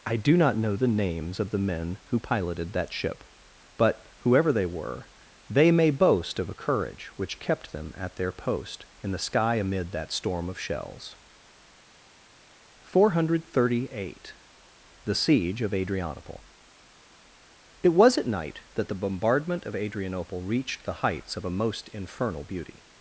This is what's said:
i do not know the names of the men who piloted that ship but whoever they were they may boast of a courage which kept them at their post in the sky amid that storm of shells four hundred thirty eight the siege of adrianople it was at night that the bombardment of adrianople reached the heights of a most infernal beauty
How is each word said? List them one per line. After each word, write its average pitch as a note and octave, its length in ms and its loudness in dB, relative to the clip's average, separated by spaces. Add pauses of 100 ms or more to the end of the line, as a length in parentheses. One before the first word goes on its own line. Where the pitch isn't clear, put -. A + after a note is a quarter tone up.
i A#2 100 -2
do C#3+ 200 4
not D#3 220 4
know A2 180 2
the B2 120 2
names F#2 520 0
of G#2 120 -2
the G2+ 80 0
men F2 460 -2
who A#2+ 140 0
piloted F2 540 -2
that F2+ 200 -2
ship - 300 -6 (540)
but - 300 2 (120)
whoever C#3+ 320 4
they G#2+ 140 2
were E2 440 -8 (400)
they D3 220 6
may E3 200 6
boast C3+ 480 2
of F2+ 100 -4
a - 60 -8
courage G2 520 -4 (100)
which - 220 -6
kept - 320 -4
them D#2 240 -8
at F#2 220 -8
their F#2 180 -2
post - 540 -6 (140)
in G2+ 100 -6
the F#2 80 -4
sky A#2 380 0
amid F#2+ 360 -2
that D#2+ 200 -6
storm F2 360 -4
of F#2 100 -10
shells - 580 -8 (1700)
four G3 260 4
hundred E3 340 0
thirty B2 500 0
eight - 400 -10 (720)
the G2+ 100 -2
siege A2+ 480 2
of G2+ 100 -2
adrianople F#2 720 -4 (1400)
it F3+ 60 6
was G3+ 300 8
at - 80 -2
night F2+ 360 -4 (120)
that G#2 140 -2
the G#2 60 -4
bombardment A2 680 -2
of G#2 100 -8
adrianople F#2+ 680 -6
reached A#2 420 -4
the - 160 -6
heights F2+ 360 -4
of F#2 80 -8
a F2+ 60 -4
most G#2 380 -4
infernal F#2+ 540 -6
beauty E2+ 400 -10 (180)